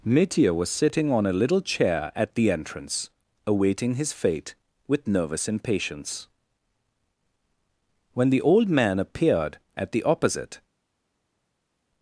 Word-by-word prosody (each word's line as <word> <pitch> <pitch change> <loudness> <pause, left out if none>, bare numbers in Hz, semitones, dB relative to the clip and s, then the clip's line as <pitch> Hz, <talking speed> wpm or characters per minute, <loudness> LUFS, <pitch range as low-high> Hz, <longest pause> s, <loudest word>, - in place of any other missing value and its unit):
Mitya 145 - +4
was 85 +1 -2
sitting 150 0 +1
on 105 -5 +2
a 95 - 0
little 180 - +2
chair - - 0
at - - -2
the 115 -2 +2
entrance, 80 -6 -4 0.3
awaiting 100 +4 +1
his 150 +2 -2
fate - - -3 0.3
with 145 +1 -1
nervous 85 -6 -1
impatience. 95 -9 -4 1.9
When 125 +2 +3
the 130 - +3
old 230 0 +5
man 120 - +2
appeared 95 - 0 0.2
at - - -5
the - - 0
opposite - - -1
110 Hz, 120 wpm, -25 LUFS, 95-145 Hz, 1.9 s, old